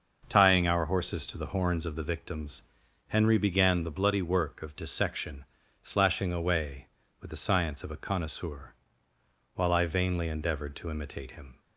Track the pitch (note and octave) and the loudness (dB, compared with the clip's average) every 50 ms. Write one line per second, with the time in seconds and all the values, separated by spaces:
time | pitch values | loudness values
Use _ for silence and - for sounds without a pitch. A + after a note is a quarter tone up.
0 | _ _ _ _ - - - G#2 G2 F#2+ F#2 F2+ F2 F2 F2 E2+ E2 D#2 F#2 F#2 | _ _ _ _ -16 4 6 8 8 8 8 6 4 4 2 2 2 2 0 0
1 | F2 - - E2 - - - E2+ - D#2+ - G2 F2+ F2+ F2 E2 D#2 E2+ D2+ D#2+ | 0 -2 -4 -6 -6 -8 -6 -8 -6 -2 -2 0 2 2 0 0 -2 -4 -4 -4
2 | D#2 D#2 E2+ D#2 - - E2 D#2 D2+ C#2+ - - - _ _ _ _ _ _ _ | -2 -4 -4 -4 -4 -8 -6 -6 -6 -8 -8 -12 -12 _ _ _ _ _ _ _
3 | _ _ - A2 G#2+ A2 A2+ G#2 F#2+ G2+ E2+ F#2+ F#2+ F#2 F2+ F2+ E2 E2 D2+ F2+ | _ _ 2 2 4 4 4 4 2 2 4 4 4 4 4 2 0 -2 -2 2
4 | G2 G2+ G2+ G2+ F#2 E2 F2+ F2+ D#2+ D2 - - - D#2 - - E2+ D#2 - - | 2 2 2 2 0 2 2 0 0 -2 -6 -10 -12 -12 -8 -8 -8 -6 -2 0
5 | G#2 F2+ - - - D#2 D2 C#2+ - _ _ _ _ _ _ _ _ - - G2+ | -2 -2 -2 -6 -8 -8 -10 -12 -14 _ _ _ _ _ _ _ _ -2 2 2
6 | G2 F#2+ - - G#2 F2+ F2 E2+ E2 F2 F2 E2 D2+ C#2+ C#2 C2+ - _ _ _ | 2 4 2 0 -2 -2 -2 0 0 2 0 0 0 -4 -8 -12 -16 _ _ _
7 | _ _ _ _ - D#2 D#2 - - - G2 F2+ E2+ D#2+ D2+ - - E2 D#2 - | _ _ _ _ -12 -10 -8 -6 0 0 2 2 2 -2 -4 -6 -8 -10 -10 -10
8 | - - G2 F2+ E2 D#2 - - - D#2+ D2 C#2 C2 - _ _ _ _ _ _ | -4 -4 -2 -2 -2 -4 -6 -6 -6 -8 -8 -10 -14 -18 _ _ _ _ _ _
9 | _ _ _ _ _ _ _ _ _ _ _ - F2+ F2 F2 F2 F2 E2 E2 F#2 | _ _ _ _ _ _ _ _ _ _ _ -2 0 2 4 2 2 2 0 0
10 | F2+ F#2 F2+ E2+ E2+ E2 D#2 D#2 D2+ E2 D#2 C#2+ D2 D2 C#2+ - - E2 D#2 D2+ | 0 0 0 0 -2 -2 -4 -2 -2 -2 -2 -2 -4 -8 -8 -8 -8 -6 -6 -6
11 | D2+ C#2 - C#2+ C2+ B1+ - - D2 C2+ - _ _ _ _ | -6 -6 -8 -10 -10 -10 -14 -16 -16 -18 -20 _ _ _ _